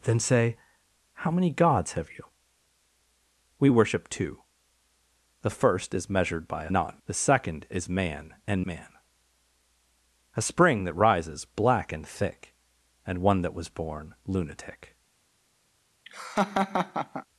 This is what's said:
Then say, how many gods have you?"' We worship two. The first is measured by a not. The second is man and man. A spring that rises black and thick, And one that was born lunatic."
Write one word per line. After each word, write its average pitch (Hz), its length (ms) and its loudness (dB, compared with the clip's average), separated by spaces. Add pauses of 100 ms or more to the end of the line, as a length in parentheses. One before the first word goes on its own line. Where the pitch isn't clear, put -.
Then 117 160 2
say, 117 380 2 (560)
how - 160 -2
many 175 220 2
gods 139 420 4
have 82 240 -6
you?"' - 80 -18 (1300)
We 139 100 6
worship 113 400 4
two. - 320 -6 (1000)
The 110 80 0
first - 420 2
is 95 160 -6
measured 87 380 -2
by 78 180 -8
a 82 60 -8
not. 90 340 -2
The 101 80 -8
second 85 560 0
is 90 180 -6
man 82 460 -4 (120)
and 95 200 -2
man. 85 240 -10 (1500)
A 117 60 -2
spring 135 420 2
that 90 100 -4
rises 85 520 2
black 107 480 0
and 80 120 -10
thick, - 500 -8 (500)
And 92 140 -4
one 95 240 4
that 85 100 -2
was 85 160 -10
born 78 460 -10 (100)
lunatic." - 720 -6 (2500)